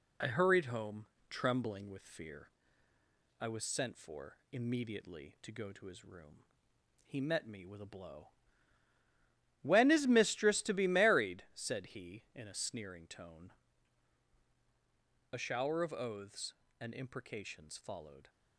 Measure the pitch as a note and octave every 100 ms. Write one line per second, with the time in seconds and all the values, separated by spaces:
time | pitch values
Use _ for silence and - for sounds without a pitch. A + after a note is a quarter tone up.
0 | _ _ C3+ B2 F#3 F#3 C3+ A#2 G#2+ G#2+
1 | G#2+ _ _ - C3 B2 A2+ G2 G2+ G2
2 | - - D#2+ C#2+ - _ _ _ _ _
3 | _ _ _ _ A2+ A2 - - B2 -
4 | - D2 C#2 - _ C3 A#2 B2 A2+ G2+
5 | - E2+ D2 _ - A2+ G2+ F#2+ G2 F2+
6 | G2+ F#2 D2+ - _ _ _ _ _ _
7 | _ C#3 C#3+ D#3+ A2+ G2+ F2+ G2+ G2+ G2
8 | F2+ C#2+ - _ _ _ _ _ _ _
9 | _ _ _ _ _ _ C3 G3 C4 D#4+
10 | C4+ A#3 G#3 - G#3+ G3+ - F#3+ F#3 F3+
11 | A3 E3 G2+ F2+ - - - A2+ F#2 G#2+
12 | F2 G#2+ _ C#3 G#2+ F#2 - A#2+ G2+ F2
13 | E2 - E2+ D#2+ F#2 - _ _ _ _
14 | _ _ _ _ _ _ _ _ _ _
15 | _ _ _ B2 - B2 C#3 D#3+ E3+ -
16 | B2 G#2 G2+ - - _ _ _ A#2 A2+
17 | C3 C3 - A2+ F#2+ - D2+ - - F#2
18 | D2+ C#2 - _ _